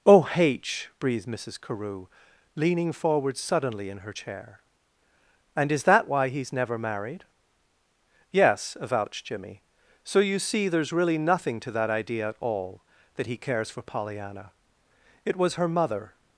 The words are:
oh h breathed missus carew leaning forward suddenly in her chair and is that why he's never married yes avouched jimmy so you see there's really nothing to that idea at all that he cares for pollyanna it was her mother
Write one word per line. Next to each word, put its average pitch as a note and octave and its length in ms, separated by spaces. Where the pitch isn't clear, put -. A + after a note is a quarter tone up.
oh G3+ 300
h - 640
breathed A#2+ 300
missus A2+ 320
carew G2+ 480
leaning E3+ 360
forward D3 460
suddenly A#2+ 500
in G2 120
her G#2 140
chair G#2 500
and D3 160
is C#3+ 100
that G3+ 240
why C3+ 220
he's C3 240
never A#2+ 260
married A2+ 460
yes D3+ 480
avouched A2+ 460
jimmy G2 360
so - 160
you G3 180
see G3+ 300
there's D#3+ 240
really E3+ 260
nothing D#3 420
to A2+ 120
that A2 180
idea A2 380
at A2 100
all G2+ 420
that B2 100
he A#2+ 100
cares A2+ 340
for B2 120
pollyanna G2+ 720
it - 100
was F3+ 200
her E3+ 140
mother D3+ 440